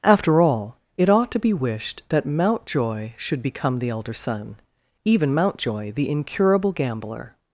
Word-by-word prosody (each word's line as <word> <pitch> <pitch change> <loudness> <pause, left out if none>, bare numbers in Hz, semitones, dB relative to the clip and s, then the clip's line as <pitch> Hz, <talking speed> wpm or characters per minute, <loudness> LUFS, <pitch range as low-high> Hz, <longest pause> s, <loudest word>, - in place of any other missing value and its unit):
After 185 -6 +6
all, 120 -7 +1 0.2
it 180 +1 +4
ought 225 +4 +5
to 240 - -2
be 225 -1 +2
wished 120 - -4
that 150 -3 +1
Mountjoy 140 - -1
should 145 +1 -4
become 130 -2 -2
the 125 -1 -2
elder 115 0 -6
son, 105 -2 -7 0.5
even 215 -11 +3
Mountjoy, 120 - -1
the 140 +4 -2
incurable 190 +7 +2
gambler. 115 - -6
140 Hz, 150 wpm, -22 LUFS, 115-190 Hz, 0.5 s, After